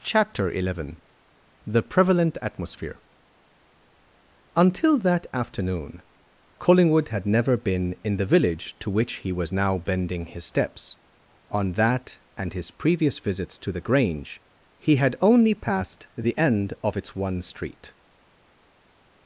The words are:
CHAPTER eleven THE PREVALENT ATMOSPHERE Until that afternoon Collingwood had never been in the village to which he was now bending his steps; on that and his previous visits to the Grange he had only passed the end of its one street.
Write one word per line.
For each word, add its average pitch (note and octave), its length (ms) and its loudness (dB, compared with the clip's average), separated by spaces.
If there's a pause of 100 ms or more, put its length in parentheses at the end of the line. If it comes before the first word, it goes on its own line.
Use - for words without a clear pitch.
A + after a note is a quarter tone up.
CHAPTER G#3 460 0
eleven E2+ 500 -4 (680)
THE A2 160 2
PREVALENT F3+ 580 2
ATMOSPHERE - 560 -8 (1600)
Until F#3 420 4
that F3+ 340 0
afternoon F#2 720 -4 (560)
Collingwood E3 520 4
had G2+ 180 -4
never A#2+ 280 2
been F#2 480 -2
in G2+ 140 -2
the G2 80 0
village G2 540 0
to - 100 -6
which G#2 280 -2
he F#2 140 -6
was F2 220 -4
now G2 240 0
bending F2+ 480 -2
his F2 180 -10
steps; - 540 -4 (540)
on G2 220 -2
that A2+ 440 0 (180)
and F#2 180 -6
his F2+ 180 -8
previous D#3+ 480 0
visits F#2 400 -4
to - 120 -6
the F2+ 100 -6
Grange F#2+ 600 -2 (380)
he D#3 160 4
had B2+ 260 0
only A3 320 6
passed - 600 -4
the A#2 200 -2
end G#2+ 460 2
of G#2 160 -2
its - 180 -8
one F#2+ 280 -2
street. - 500 -10 (1300)